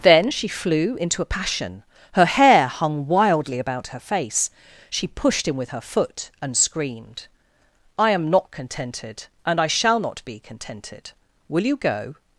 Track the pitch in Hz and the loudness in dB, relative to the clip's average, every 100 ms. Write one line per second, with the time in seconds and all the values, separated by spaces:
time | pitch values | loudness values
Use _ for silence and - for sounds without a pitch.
0 | 185 160 143 - 208 - 180 156 175 254 | 8 8 6 -4 -6 -4 0 0 0 -2
1 | 175 - 170 185 196 - 95 95 _ _ | -4 -4 -4 -6 -6 -6 -8 -12 _ _
2 | - - 208 - 277 202 127 - 160 151 | -4 2 4 6 8 8 4 -2 -2 -2
3 | 139 185 214 160 143 123 127 127 - 127 | 0 2 4 2 0 -6 -4 -6 -10 -16
4 | - 202 117 - - _ - - - - | -4 -4 -2 -4 -6 _ -20 -20 -10 -6
5 | 175 - 277 - - 135 123 120 - 226 | -6 0 0 0 -4 -4 -6 -10 -4 -2
6 | 156 - - _ 139 120 - 160 139 113 | -2 -6 -16 _ -6 -2 -2 -2 -6 -8
7 | 110 113 - _ _ _ _ _ _ - | -16 -20 -20 _ _ _ _ _ _ 0
8 | 220 190 156 185 - - 127 - 123 - | 2 2 4 2 0 -14 -12 -10 -10 -10
9 | 113 107 - _ - 170 156 - 226 226 | -14 -16 -20 _ -2 0 0 2 2 2
10 | 147 - - 107 - 113 - 107 - 104 | -2 -8 -14 -16 -16 -16 -14 -14 -16 -18
11 | - _ _ _ _ 156 226 285 156 104 | -20 _ _ _ _ -2 0 0 -2 -2
12 | 107 151 _ | -8 -14 _